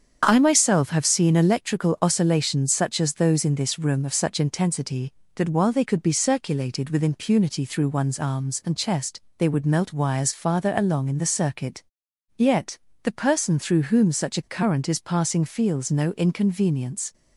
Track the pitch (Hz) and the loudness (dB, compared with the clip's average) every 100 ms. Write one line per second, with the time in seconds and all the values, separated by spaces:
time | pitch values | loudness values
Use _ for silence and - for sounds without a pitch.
0 | _ _ - 233 302 311 - 180 139 165 | _ _ 4 6 6 4 2 2 2 0
1 | - - 165 165 170 233 - 208 170 - | 0 2 4 4 4 2 -2 -2 -2 0
2 | 180 - 170 165 - 143 135 - 175 - | 0 2 2 2 0 -2 -2 0 -2 0
3 | 156 - 165 156 160 143 135 - 151 135 | -4 2 2 2 0 0 -2 -2 -2 -2
4 | 139 - 156 - 147 - 180 151 135 131 | -2 -4 -4 -2 -4 0 -2 -2 -6 -6
5 | 131 _ - - 170 160 202 240 254 185 | -6 _ -18 -6 -2 2 2 0 0 0
6 | 170 156 - 262 - 143 131 131 135 156 | 0 0 0 0 -2 -4 -4 -6 -2 0
7 | 156 147 - 220 175 - 135 - 143 143 | 0 -2 2 2 2 -2 -4 -2 0 0
8 | 135 131 143 135 135 - - 160 - 165 | -2 -2 -4 -2 -4 -4 -4 -4 -2 -2
9 | - - - _ 165 151 147 156 190 147 | -4 -12 -20 _ 0 2 2 0 0 -2
10 | 143 131 139 - 170 175 196 - 196 147 | -2 0 -2 -2 -2 0 0 0 0 0
11 | 135 143 165 - 151 - 131 - _ _ | 0 -2 -2 -2 -2 -2 -8 -10 _ _
12 | _ _ _ - 247 202 - - _ - | _ _ _ 0 2 2 -2 -16 _ -8
13 | - - 254 302 - 151 - 165 143 233 | -8 -2 0 0 0 -2 2 0 2 4
14 | 196 147 160 - - - 214 143 139 160 | 4 2 -4 -6 -8 -2 0 0 0 -4
15 | - 175 165 175 156 - 220 143 127 147 | -2 0 0 0 -2 0 0 0 0 0
16 | 156 - 175 170 202 180 190 139 123 - | 0 0 0 2 -2 2 0 0 -4 -8
17 | - _ _ | -12 _ _